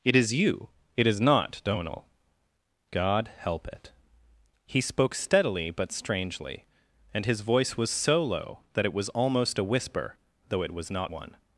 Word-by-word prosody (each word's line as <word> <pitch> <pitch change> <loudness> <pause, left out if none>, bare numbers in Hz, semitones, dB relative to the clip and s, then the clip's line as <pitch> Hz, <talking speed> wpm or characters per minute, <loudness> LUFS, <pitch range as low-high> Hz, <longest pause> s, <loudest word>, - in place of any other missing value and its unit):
It 125 0 +4
is 120 -3 +6
you 145 - +2 0.3
it 120 - +5
is 110 -2 +3
not 145 +3 +4
Donal. - - -3 0.8
God 100 +5 +1
help 85 -1 -5
it." - - -15 0.7
He 130 - +1
spoke 130 0 +1
steadily 95 - +2
but 85 - -5
strangely 95 -1 -4 0.5
and 105 +1 -2
his 115 -4 +1
voice 125 +4 +2
was 115 -1 0
so 155 +7 +3
low 140 - -5
that - - +2
it - - -1
was 100 0 -2
almost 125 -1 +1
a 105 - +2
whisper 120 +6 -2 0.3
though - - 0
it - - -4
was 85 +1 -8
not 95 -3 -4
one. 80 -2 -13
115 Hz, 165 wpm, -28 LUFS, 95-130 Hz, 0.8 s, is